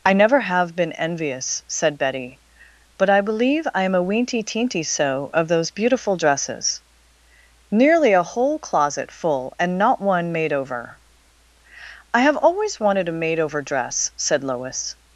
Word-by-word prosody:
I 190 - +6
never 215 +8 +6
have 180 -6 -1
been 175 -3 -2
envious," 155 -6 -4
said 155 -3 -1
Betty, 130 0 -4 0.6
"but 195 - +2
I 200 0 +6
believe 245 +9 0
I 190 - +2
am 190 0 0
a 180 - +3
weenty 230 +5 -1
teenty 220 -5 -3
so 140 -3 -1
of 165 0 +1
those 165 -1 +1
beautiful 230 -3 0
dresses. 145 -5 0 0.9
Nearly 275 +3 +5
a 180 -1 +5
whole 250 - -1
closet 145 - -1
full 135 -6 -3
and 175 +1 0
not 200 0 +3
one 180 -4 0
made 160 -2 -1
over!"" 125 -4 -6 1.2
I 235 - +5
have 295 +3 +5
always 375 +8 +1
wanted 195 -4 +1
a - - -4
made 165 0 -2
over 150 -2 -2
dress," 135 - -2
said 145 - 0
Lois. 130 -1 -5
180 Hz, 160 wpm, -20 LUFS, 150-220 Hz, 1.2 s, I